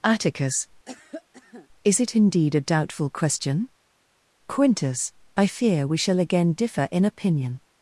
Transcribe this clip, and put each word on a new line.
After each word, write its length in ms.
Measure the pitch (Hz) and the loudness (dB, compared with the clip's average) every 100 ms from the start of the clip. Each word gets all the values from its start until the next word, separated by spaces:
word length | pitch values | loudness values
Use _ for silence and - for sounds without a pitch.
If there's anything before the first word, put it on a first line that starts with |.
Atticus., 640 | 220 220 170 - 135 - - - - 254 _ 320 _ - _ 226 151 - | 0 0 -2 -2 -4 -4 -8 -16 -20 -20 _ -20 _ -20 _ -20 -20 -2
Is 160 | 208 190 | 0 2
it 160 | 247 226 | 2 4
indeed 400 | 208 175 151 147 | 4 4 2 2
a 40 | |
doubtful 500 | 143 160 151 - 143 | 0 0 0 -4 -6
question? 600 | - 151 - 139 147 247 _ _ _ _ _ _ _ - | -2 -2 -2 -2 -2 -4 _ _ _ _ _ _ _ -8
Quintus., 640 | - 277 208 139 127 - - - - | 0 2 2 -2 -4 -8 -12 -8 0
I 100 | 196 | 0
fear 400 | - 233 165 139 | 2 0 2 0
we 100 | 160 | -2
shall 220 | - 185 | 0 0
again 340 | 170 180 170 | 2 2 2
differ 380 | 160 233 - 139 | 0 -2 -2 -2
in 140 | 180 | 0
opinion. 560 | 208 - 196 151 127 127 _ _ | 0 0 -2 0 -2 -8 _ _